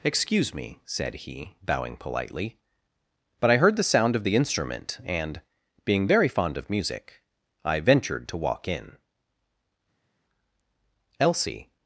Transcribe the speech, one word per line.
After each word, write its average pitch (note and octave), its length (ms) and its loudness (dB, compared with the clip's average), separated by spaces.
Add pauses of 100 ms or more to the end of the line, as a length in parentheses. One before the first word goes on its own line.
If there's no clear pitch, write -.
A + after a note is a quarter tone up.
"Excuse E3 500 0
me," B1 320 -10
said - 280 -6
he, C#2 480 -14
bowing B1 340 -2
politely, C2 600 -6 (840)
"but A#2 120 4
I A#2+ 60 6
heard F#3+ 180 4
the - 80 0
sound A#2 320 4
of G#2+ 100 -2
the G2 120 4
instrument, C2+ 680 -2
and, D#2+ 380 -6 (420)
being G2 240 2
very F#3+ 200 4
fond E2 280 -2
of - 140 -8
music, - 520 -6 (420)
I D#2 160 0
ventured D#2 480 2
to F2 100 -8
walk C#2 280 -4
in." C2 300 -8 (2250)
Elsie C3 520 0 (140)